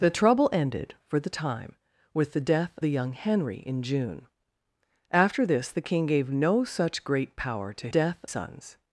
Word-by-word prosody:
The 175 - +7
trouble 240 +10 +6
ended 145 -9 -2
for 150 - 0
the 145 - -6
time 145 -7 -5 0.4
with 150 -2 0
the 155 - 0
death 165 +5 +1
the 155 -1 +1
young 130 -3 -1
Henry 195 - -1
in 130 -1 -5
June. 130 -2 -3 0.9
After 195 +9 +5
this 125 - +1
the 170 - -5
king 165 -3 +1
gave 145 -3 +2
no 160 - +3
such 175 -8 -2
great 135 -1 -1
power 105 -6 -5
to 120 - -9
death 165 +6 +1
sons. - - -9
155 Hz, 175 wpm, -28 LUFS, 135-175 Hz, 0.9 s, The